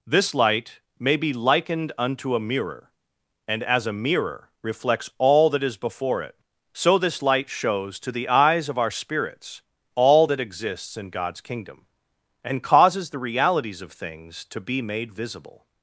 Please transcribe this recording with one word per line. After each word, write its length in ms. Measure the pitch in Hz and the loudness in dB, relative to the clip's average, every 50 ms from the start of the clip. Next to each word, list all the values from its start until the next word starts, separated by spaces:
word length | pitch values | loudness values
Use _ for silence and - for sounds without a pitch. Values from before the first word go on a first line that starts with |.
| _ | _
This 260 | - 135 185 190 - - | 2 2 2 2 2 2
Light 460 | 139 117 107 107 113 120 - - _ _ _ _ | 2 4 4 4 0 -4 -10 -20 _ _ _ _
may 180 | _ 120 131 156 | _ 0 0 0
be 160 | 151 156 156 | 0 0 -4
likened 600 | 131 120 113 127 143 170 170 - 170 165 160 156 - | -4 0 2 2 2 2 2 -2 -4 -4 -4 -6 -4
unto 380 | - 123 127 135 123 - 139 123 | -4 -2 -2 -2 -4 -4 -2 -2
a 40 | 113 | -2
mirror, 520 | 110 107 127 135 104 87 71 58 _ _ _ _ _ _ _ _ _ _ _ _ _ | -2 -2 -4 -4 -4 -4 -8 -12 _ _ _ _ _ _ _ _ _ _ _ _ _
and 160 | - 107 110 113 | -6 -4 -4 0
as 220 | - 123 127 104 | 0 0 0 0
a 80 | 110 104 | -2 -4
mirror 560 | 104 110 139 180 160 110 85 69 - - _ _ _ - | -4 -2 -2 -2 -2 -2 -4 -8 -10 -16 _ _ _ -6
reflects 460 | 110 110 - - 123 117 113 - - _ | -6 -6 -2 0 0 0 0 -2 -14 _
all 320 | _ 127 131 143 151 160 156 | _ 4 6 6 6 6 4
that 120 | 139 139 135 | 2 0 -2
is 140 | 131 113 | -4 -4
before 460 | _ - 113 - - 135 131 120 92 78 | _ -8 -8 -6 -4 -4 -2 -2 -4 -4
it, 120 | - _ _ _ _ _ _ _ _ _ | -8 _ _ _ _ _ _ _ _ _
so 240 | - - 170 190 | 0 4 4 4
this 240 | 190 180 175 - - | 4 2 -2 -4 0
Light 280 | 143 135 135 135 135 - | 2 2 2 2 0 -6
shows 500 | - - - 117 104 98 98 98 95 - | -8 -4 -2 0 0 0 -2 -6 -10 -10
to 120 | - 131 | -10 -8
the 160 | 120 123 123 | -6 -6 -2
eyes 400 | 127 123 135 143 151 165 170 147 | 2 4 4 6 6 4 2 -2
of 100 | 143 131 | -2 -2
our 140 | 123 117 110 | 0 -2 -2
Spirits 680 | - - - - 156 151 113 82 - _ - - - - _ _ _ _ _ _ _ | -2 -6 -8 -6 -4 -4 -4 -4 -8 _ -20 -20 -20 -20 _ _ _ _ _ _ _
all 320 | 123 123 135 147 156 160 | 4 6 8 8 8 6
that 140 | 147 143 131 | 4 2 -2
exists 580 | 127 107 92 85 113 107 95 87 - - - | -4 -8 -8 -6 -6 -6 -6 -6 -10 -12 -12
in 140 | 110 98 95 | -12 -12 -8
God's 300 | 90 92 87 90 90 - | -6 -4 -4 -4 -6 -8
Kingdom 460 | _ - 127 117 98 78 69 69 _ _ _ _ _ _ _ _ _ _ _ _ - | _ -10 -10 -10 -10 -12 -18 -20 _ _ _ _ _ _ _ _ _ _ _ _ -8
and 180 | 120 135 127 | -6 -6 -6
causes 480 | - - 160 147 175 185 170 196 175 - | 2 6 8 8 8 8 4 0 -8 -8
the 80 | - 135 | -8 -8
realities 640 | 127 120 113 123 139 175 185 160 123 107 95 87 | -6 -4 0 2 2 2 2 0 -2 -4 -10 -10
of 100 | 95 85 | -12 -14
things 540 | - - 95 85 80 80 82 82 85 - - | -12 -10 -10 -10 -10 -12 -16 -16 -16 -16 -16
to 160 | _ - 113 | _ -12 -10
be 200 | 95 123 127 135 | -6 -4 -6 -4
made 320 | 120 104 104 110 120 120 | -4 -4 -6 -6 -6 -8
visible. 540 | 104 101 113 110 - 90 71 - - - _ _ _ _ | -8 -8 -8 -8 -8 -14 -16 -18 -20 -20 _ _ _ _